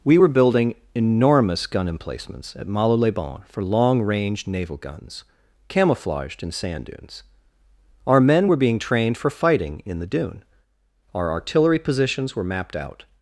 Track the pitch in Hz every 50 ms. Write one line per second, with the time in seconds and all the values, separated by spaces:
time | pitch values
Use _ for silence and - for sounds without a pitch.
0 | _ 139 156 175 190 165 135 131 127 127 117 120 117 120 - _ _ _ _ 120
1 | 113 113 113 113 123 139 147 139 117 95 87 - - - - 101 92 87 82 80
2 | - - 60 - - - - 65 - - - 69 - 92 101 104 110 113 117 117
3 | 117 113 98 - 80 71 65 - - _ - 110 98 92 104 113 123 127 127 123
4 | 107 101 104 101 101 101 104 - - 98 95 92 90 80 76 69 - 69 73 -
5 | - - - - - _ _ _ _ _ _ _ _ _ - 185 190 175 127 -
6 | - 92 78 71 67 69 - - - 85 - - - 90 85 71 60 - - -
7 | - - - - - _ _ _ _ _ _ _ _ _ _ _ _ _ _ _
8 | _ 131 131 135 131 135 151 170 202 196 175 143 131 120 113 104 - - 127 117
9 | 113 113 117 - - 143 - - - 170 160 117 85 73 76 - - 104 87 85
10 | 85 92 - 160 156 - 82 90 _ _ _ _ _ _ _ _ _ _ _ _
11 | _ _ - 90 87 82 80 82 - - - 160 156 165 160 156 160 - 139 131
12 | 135 131 - - 131 131 - 117 92 90 95 92 92 - - 80 71 67 - -
13 | - _ _ _